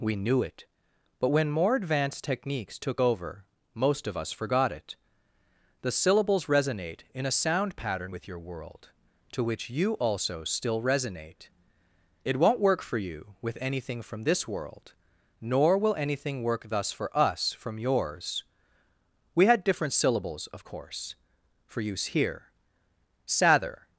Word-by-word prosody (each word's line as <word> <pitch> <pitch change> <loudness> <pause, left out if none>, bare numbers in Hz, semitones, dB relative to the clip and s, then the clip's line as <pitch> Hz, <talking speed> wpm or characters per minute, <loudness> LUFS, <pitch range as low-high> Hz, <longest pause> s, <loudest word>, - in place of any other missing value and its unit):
"We 110 -1 0
knew 120 +6 +2
it. - - -8 0.5
But 125 - +2
when 155 0 +3
more 180 - +3
advanced 155 - 0
techniques 130 -4 -5
took 135 -2 -3
over, 115 -5 0 0.3
most 140 +3 +1
of 105 - -4
us - - -4
forgot - - +1
it. - - -11 0.9
The 125 - -2
syllables 195 - +4
resonate 135 - 0
in 130 +1 -5
a 135 - 0
sound 180 - +2
pattern 95 0 -5
with 90 - -11
your 90 -3 -10
world, 85 -2 -14 0.4
to 125 - -1
which 115 0 -3
you 185 - +1
also 95 - -1
still 115 +3 -1
resonate. 120 - -2 0.8
It 135 0 0
won't 210 - +5
work 195 -3 +4
for 115 - -3
you 95 +1 -9
with 115 0 -5
anything 130 -2 -4
from 110 -1 -10
this - - +2
world, - - -9 0.5
nor 140 +11 +4
will 215 0 +2
anything 145 -3 -3
work 115 -1 -2
thus 105 -2 -1
for - - -7
us - - +3
from 110 -1 -9
yours. 125 - -2 0.9
We 180 +4 +8
had 235 -5 +6
different 165 -8 +1
syllables, - - +1
of - - -15
course, - - -9 0.6
for - - -5
use 105 -3 -2
here." - - -1 0.8
Sather - - +5
130 Hz, 150 wpm, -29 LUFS, 110-150 Hz, 0.9 s, We